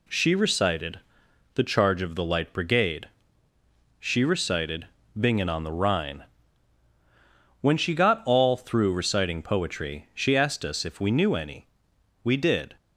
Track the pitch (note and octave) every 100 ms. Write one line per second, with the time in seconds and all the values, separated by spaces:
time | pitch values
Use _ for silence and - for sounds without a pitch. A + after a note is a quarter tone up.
0 | _ - E3 F#3+ G#3 - F#2 E2 E2 -
1 | _ _ _ _ _ - - - G2 F2+
2 | F2+ E2+ E2+ E2+ D#2+ - E2+ A#2+ F#2+ D2+
3 | - _ _ _ _ _ _ _ _ _
4 | - B2 C3+ F3+ - F2 D#2 D#2+ - _
5 | _ A2 A#2+ A2 F2+ D#2+ D#2 E2 G2+ F#2
6 | D2 C#2+ - _ _ _ _ _ _ _
7 | _ _ _ _ _ _ C3+ D#3 - D#3+
8 | F#3+ A3+ B2+ B2 B2+ B2 - A#2 G2+ F2+
9 | - G2+ F#2 E2 - G#2 E2 - D2 D2
10 | - - - C3+ C#3+ - D#2 D2+ F2 -
11 | G2+ B2+ G3+ A2 D2+ C2+ _ _ _ _
12 | _ _ A#2 C3+ E3 G2 C#2 - _